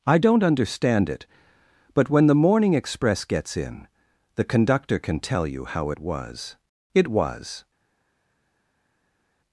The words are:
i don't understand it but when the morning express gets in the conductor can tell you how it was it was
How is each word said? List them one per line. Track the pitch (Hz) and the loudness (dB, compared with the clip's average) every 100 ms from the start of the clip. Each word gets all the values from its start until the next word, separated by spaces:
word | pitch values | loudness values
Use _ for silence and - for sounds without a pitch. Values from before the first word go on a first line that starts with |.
i | - 165 | 2 4
don't | 220 233 | 4 4
understand | 185 139 110 - 123 110 80 | 2 0 0 -2 0 2 0
it | 65 - _ _ _ _ _ _ | -4 -14 _ _ _ _ _ _
but | - 135 | 0 2
when | 147 | 4
the | 151 | 6
morning | 143 165 220 208 | 6 4 4 2
express | 147 - - 120 104 | 0 -2 -4 -2 -2
gets | - 85 - | -2 -6 -4
in | - 65 - - _ _ _ _ | -8 -8 -12 -20 _ _ _ _
the | - | -6
conductor | 107 117 113 135 - 98 | 0 2 2 0 -2 -6
can | - 78 | -4 -6
tell | - 90 | -4 -4
you | 78 67 | -4 -8
how | 65 85 73 | -10 -6 -6
it | 73 | -8
was | 80 73 58 58 - - _ _ _ | -8 -8 -10 -16 -18 -20 _ _ _
it | 190 170 | -2 0
was | 107 73 58 - - _ _ _ _ _ _ _ _ _ _ _ _ _ _ _ _ _ _ _ | 0 -2 -6 -14 -18 _ _ _ _ _ _ _ _ _ _ _ _ _ _ _ _ _ _ _